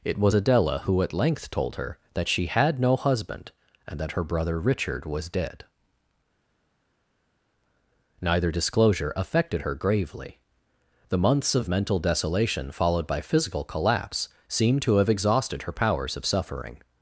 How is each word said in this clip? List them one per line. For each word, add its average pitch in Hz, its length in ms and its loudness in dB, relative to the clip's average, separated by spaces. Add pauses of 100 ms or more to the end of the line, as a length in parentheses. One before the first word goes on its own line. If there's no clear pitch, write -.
It - 140 -2
was 101 180 4
Adela 101 520 4
who 92 180 2
at - 100 -2
length 123 380 0
told 64 240 -2
her - 240 -8 (140)
that 87 160 -2
she 90 180 0
had 131 320 2
no 127 160 4
husband, - 560 -4 (360)
and 80 120 -8
that 78 140 -4
her 90 100 -2
brother 82 380 -2
Richard 78 440 -2
was 78 240 -6
dead. - 360 -4 (2500)
Neither 87 300 2
disclosure 87 680 2
affected 95 460 -2
her 71 140 -4
gravely. 95 640 -2 (680)
The 92 100 0
months 127 360 2
of 113 160 0
mental 95 320 0
desolation 82 720 -2
followed 85 360 0
by 76 140 -2
physical 156 420 -2
collapse - 640 -2 (200)
seemed 123 360 2
to 104 140 4
have 101 120 4
exhausted 104 540 0
her - 80 -6
powers 73 440 -2
of - 100 -8
suffering. 67 540 -4 (220)